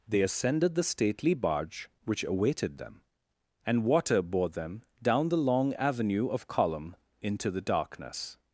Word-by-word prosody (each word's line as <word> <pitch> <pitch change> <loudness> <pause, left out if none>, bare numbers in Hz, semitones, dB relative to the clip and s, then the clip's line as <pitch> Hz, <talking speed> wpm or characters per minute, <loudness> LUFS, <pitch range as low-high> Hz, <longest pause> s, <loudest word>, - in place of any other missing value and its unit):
They 105 -2 +3
ascended 145 - +2
the 175 - +3
stately 155 +1 +2
barge 80 - -3 0.2
which 110 -2 -1
awaited 95 - 0
them, - - -14 0.6
and 115 0 +2
water 165 - +4
bore 90 0 -1
them 85 +6 -8 0.2
down 135 +7 +3
the 170 - +2
long 135 -2 +3
avenue 120 -5 0
of 130 -3 -4
column 80 +2 -1 0.3
into 105 0 -2
the 95 +1 -4
darkness. - - -4
110 Hz, 150 wpm, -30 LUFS, 95-140 Hz, 0.6 s, water